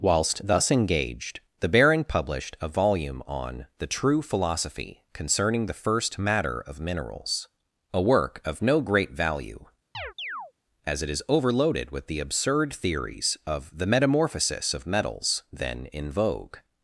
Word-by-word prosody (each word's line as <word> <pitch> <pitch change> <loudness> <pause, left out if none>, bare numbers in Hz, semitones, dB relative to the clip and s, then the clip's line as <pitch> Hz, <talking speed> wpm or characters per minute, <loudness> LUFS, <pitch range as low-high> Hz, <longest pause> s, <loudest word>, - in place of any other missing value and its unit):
Whilst 80 -1 +3
thus 105 +9 +4
engaged, 80 - 0 0.2
the - - 0
Baron 150 +6 +7
published - - -3
a 80 - -4
volume 80 -8 0
on 65 -3 -8
The - - -4
True 145 +4 +2
Philosophy 90 - -3
concerning 105 +9 +1
the - - -6
First 110 0 -1
Matter 105 +1 0
of - - -15
Minerals, 80 -3 -4 0.4
a - - +1
work - - +3
of 80 +3 -5
no 140 +8 +5
great 100 -7 +2
value, 80 -5 -4 1.2
as 75 +1 -2
it 80 - -4
is 75 -1 -3
overloaded 140 - +2
with 70 -1 -9
the 80 -1 -5
absurd 135 - +1
theories 85 - -1
of 75 0 -6
the 90 +4 -3
metamorphosis 140 +7 +3
of - - -10
metals - - 0
then 65 -1 -6
in 75 0 -9
vogue. - - -2
90 Hz, 145 wpm, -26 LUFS, 75-125 Hz, 1.2 s, Baron